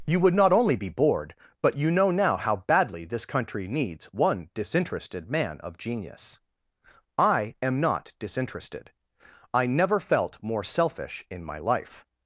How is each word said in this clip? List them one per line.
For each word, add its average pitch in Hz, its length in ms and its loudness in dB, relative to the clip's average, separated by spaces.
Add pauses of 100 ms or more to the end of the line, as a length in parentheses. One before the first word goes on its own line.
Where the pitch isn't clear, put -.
You 175 140 4
would 180 120 6
not 196 180 6
only 196 240 6
be 95 140 -6
bored, 87 460 0 (260)
but - 160 2
you 151 140 0
know 190 180 4
now 175 260 2
how 107 200 0
badly 101 500 0
this 110 180 -4
country 107 440 -4
needs 104 400 -4
one 110 480 -2
disinterested 98 760 -4
man 117 300 -4
of 85 180 -12
genius." - 640 -8 (800)
"I 143 420 2
am 131 180 0
not 139 380 -2
disinterested. - 760 -8 (600)
I 127 140 2
never 180 320 2
felt 110 420 0
more 110 220 -4
selfish - 640 -2
in 87 140 -10
my 76 160 -10
life." 101 480 -2 (180)